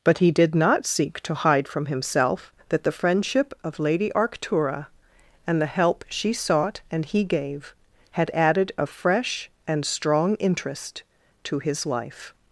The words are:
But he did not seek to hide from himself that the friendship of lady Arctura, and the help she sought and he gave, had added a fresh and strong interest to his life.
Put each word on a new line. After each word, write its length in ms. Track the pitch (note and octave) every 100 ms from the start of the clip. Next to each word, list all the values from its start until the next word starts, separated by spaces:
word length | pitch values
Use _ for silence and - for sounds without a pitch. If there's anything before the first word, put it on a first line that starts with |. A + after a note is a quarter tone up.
But 140 | - E3
he 140 | F3
did 240 | D#3+ E3
not 320 | D#3+ E3 C#4 -
seek 320 | - D3+ -
to 120 | -
hide 340 | D#3 D#3+ C#3+ C#3
from 180 | D3
himself 640 | C#3+ C3 - D3 B2+ F#3+ - _ _
that 140 | D#3
the 80 | -
friendship 640 | - F3+ F#3 G3 C4 C#4+ -
of 160 | D#3+ D3+
lady 320 | D3+ E3+ G#3+ -
Arctura, 720 | A#3 - - F3 C#3+ D3+ C#3+ _ _ _ _ _ -
and 140 | E3
the 60 | D3+
help 380 | F#3+ F3 - -
she 240 | - G#3
sought 500 | A#3 - D#3+ F3+ - -
and 140 | E3
he 200 | D#3 G#3
gave, 500 | F#3+ E3 C#3 C#3+ - _ _ _ _
had 180 | - E3
added 400 | D#3+ D#3+ E3+ F#3+ -
a 80 | D3
fresh 640 | - F3+ G3+ B3 - - _ -
and 180 | D#3
strong 520 | C#3 - D#3 D3+ F3 G#3+
interest 680 | F#3+ F3 - D3 - - _ _ _ _
to 160 | - D3
his 260 | D3+ D3 D#3
life. 480 | A#2+ A2+ - - _ _